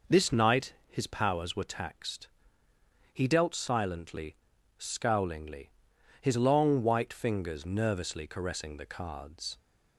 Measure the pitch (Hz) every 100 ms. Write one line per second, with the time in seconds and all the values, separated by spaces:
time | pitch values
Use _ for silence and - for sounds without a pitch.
0 | _ 165 - 117 113 127 - - _ -
1 | - - 104 87 87 - 90 - 85 -
2 | - - - _ _ _ _ _ _ _
3 | _ - 131 160 170 - - 117 98 85
4 | 85 - 78 - _ _ _ _ - -
5 | 120 107 92 78 78 71 - _ _ _
6 | _ - 135 117 127 147 151 139 113 117
7 | 117 - 120 101 85 78 82 101 113 92
8 | - - 78 - 90 82 76 73 71 -
9 | 87 71 71 82 - - _ _ _